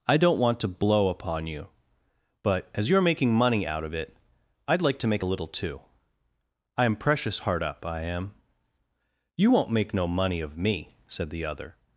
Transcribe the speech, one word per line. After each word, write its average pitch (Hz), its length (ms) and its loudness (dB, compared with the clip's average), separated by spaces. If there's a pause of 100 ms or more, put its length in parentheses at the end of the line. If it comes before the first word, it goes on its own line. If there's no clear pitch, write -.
I 139 100 4
don't 170 220 4
want 120 220 2
to 107 60 -2
blow 104 420 2
upon 82 380 -4
you. 76 200 -10 (760)
But 92 300 0
as 110 160 -2
you're 190 120 4
making 151 320 2
money 113 340 2
out 78 160 -4
of 78 100 -6
it, 80 220 -8 (520)
I'd 175 140 0
like 139 180 0
to - 80 -2
make 104 160 2
a 95 40 -2
little 92 220 -4
too. 76 340 -8 (960)
I 127 80 2
am 110 100 2
precious 143 440 -2
hard 87 240 -2
up, 76 220 -6
I 82 180 -4
am." 87 320 -6 (1000)
"You 214 160 4
won't 185 220 2
make 107 220 0
no 92 120 2
money 90 360 -2
of 76 160 -8
me," 90 400 -4 (100)
said 80 220 -6
the 82 160 -6
other. 71 320 -10 (180)